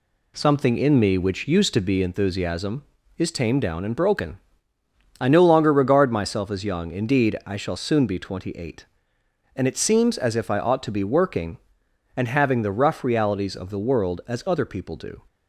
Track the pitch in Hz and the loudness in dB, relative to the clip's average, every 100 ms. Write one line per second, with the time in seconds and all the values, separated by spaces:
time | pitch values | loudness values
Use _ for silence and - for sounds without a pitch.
0 | _ _ _ - 151 143 131 117 135 139 | _ _ _ -2 0 2 0 0 4 4
1 | 101 95 92 90 - 180 202 120 92 95 | 4 2 0 -2 0 2 2 0 0 0
2 | 90 87 98 90 85 85 98 120 _ _ | 0 0 -2 -2 -4 -4 -6 -8 _ _
3 | _ - 156 - 110 135 104 80 101 117 | _ -6 -4 -2 0 0 -2 -4 -6 -2
4 | 190 202 82 101 _ _ _ _ _ _ | 0 0 -4 -12 _ _ _ _ _ _
5 | _ _ 127 160 175 160 156 139 131 139 | _ _ 4 6 8 6 6 4 4 4
6 | 139 110 95 110 101 98 101 87 85 87 | 4 0 -2 -6 -4 -4 -4 -6 -6 -6
7 | 110 135 110 - - 101 - 90 - 151 | 0 4 2 0 -8 -8 -8 -8 0 0
8 | 117 90 - 92 95 - 85 - - _ | 2 -2 -6 -8 -8 -10 -12 -14 -20 _
9 | _ _ _ _ _ - 131 127 - 220 | _ _ _ _ _ -2 -2 -2 2 2
10 | 240 233 120 113 - 104 113 131 - 101 | 2 0 -2 -2 -2 -2 0 -2 -2 -4
11 | 98 147 185 - 82 - _ _ _ _ | 0 0 0 -4 -6 -12 _ _ _ _
12 | _ - 123 147 139 123 104 101 147 160 | _ -6 -2 0 2 2 0 0 0 0
13 | 131 113 104 101 98 98 95 101 110 131 | -2 0 0 0 -4 -6 -8 -6 -2 0
14 | 90 90 - 120 - 170 123 92 85 80 | 0 -4 -8 -8 -4 -4 -4 -6 -10 -12
15 | - - _ _ | -12 -16 _ _